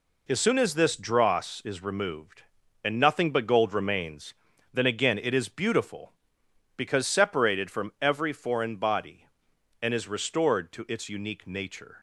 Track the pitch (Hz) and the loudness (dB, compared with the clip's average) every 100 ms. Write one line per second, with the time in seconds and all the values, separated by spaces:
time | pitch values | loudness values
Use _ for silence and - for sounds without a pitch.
0 | _ _ - 127 214 262 226 151 160 - | _ _ -4 0 2 4 2 4 2 2
1 | 98 120 110 87 - - 110 92 98 98 | 0 4 6 4 -2 -10 -10 -6 -6 -2
2 | 98 78 78 - _ _ _ _ 104 110 | -4 -4 -14 -20 _ _ _ _ -4 4
3 | 147 156 165 135 110 120 110 104 98 98 | 4 4 0 0 4 4 4 0 0 -2
4 | 82 76 - - _ _ _ 127 127 113 | -4 -12 -18 -20 _ _ _ 0 0 2
5 | 131 104 120 131 110 - 202 170 - 76 | 0 2 0 -2 -2 -4 0 0 -2 -14
6 | 76 _ _ _ _ _ _ - 120 139 | -18 _ _ _ _ _ _ -10 -2 0
7 | 127 - 196 147 113 98 95 113 104 _ | 0 2 2 4 2 2 -4 -6 -8 _
8 | 143 147 156 139 123 120 113 104 110 101 | 0 0 -4 -6 -4 -2 -2 -2 0 0
9 | 78 85 _ _ _ _ _ _ 117 120 | -4 -20 _ _ _ _ _ _ -4 -4
10 | 92 101 - 160 160 104 82 - - 117 | -4 -6 -4 0 2 2 -2 -14 -8 -8
11 | - 101 104 107 - 95 95 - - - | -8 -8 -8 -10 -8 -8 -8 -12 -18 -20